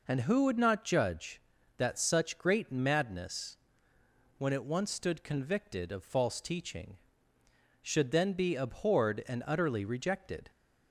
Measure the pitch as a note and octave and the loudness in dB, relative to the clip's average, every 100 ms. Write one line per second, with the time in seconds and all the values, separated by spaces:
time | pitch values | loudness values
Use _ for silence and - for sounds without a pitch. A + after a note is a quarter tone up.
0 | - C3 B2 B3+ C4+ A#3 A#3 G#3+ - E3+ | 0 0 4 4 4 4 2 2 2 2
1 | G2+ D#2+ - - _ _ _ - B2 - | 2 -2 -10 -16 _ _ _ -2 -2 0
2 | - E3 D#3+ - F3+ G#3+ F3+ C3 C3+ D3+ | 2 2 0 -2 0 0 0 -2 2 2
3 | B2+ F2+ F2+ - - - _ _ _ _ | 0 -6 -8 -10 -10 -16 _ _ _ _
4 | _ _ _ _ C#3 C3+ A#2+ E3 G3+ - | _ _ _ _ -2 -2 -2 -2 -2 -2
5 | F3+ E3 - D3 C3+ G3+ - G2 F2 G2 | -2 -2 -2 -4 -2 -4 -4 -6 -4 -8
6 | - C3 A#2+ - - F3 - B2+ A2+ G2 | -2 0 0 -2 -6 -6 -6 -12 -12 -18
7 | _ _ _ _ _ _ _ _ - D#3 | _ _ _ _ _ _ _ _ -2 0
8 | C3 D#3+ G3 F3+ F3+ C3 B2+ - G#3+ F3+ | 2 2 0 0 0 0 -4 -2 2 4
9 | G#2+ G#2 - B2 C3+ D#3 E3 A2+ G2+ B2+ | 4 0 -4 -6 -2 0 2 0 -2 -2
10 | F3+ F#3 - E2 - _ _ _ _ | -2 -4 -4 -10 -10 _ _ _ _